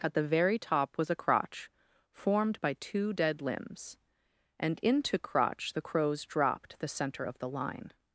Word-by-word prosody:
At 160 -1 -2
the 155 - +4
very 170 +8 +4
top 140 -10 0
was 160 0 0
a 175 - +2
crotch, - - +1 0.4
formed 215 +2 +1
by 145 -3 +1
two 205 +8 -2
dead 160 -6 +1
limbs, 130 -2 -7 0.6
and 160 +1 -1
into 275 +6 +3
crotch - - 0
the - - -2
crows 150 -2 0
dropped 145 -3 0
the 155 - -4
center 140 -1 -4
of 125 - -7
the 125 - -5
line. 130 -1 -6
160 Hz, 170 wpm, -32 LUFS, 145-200 Hz, 0.6 s, the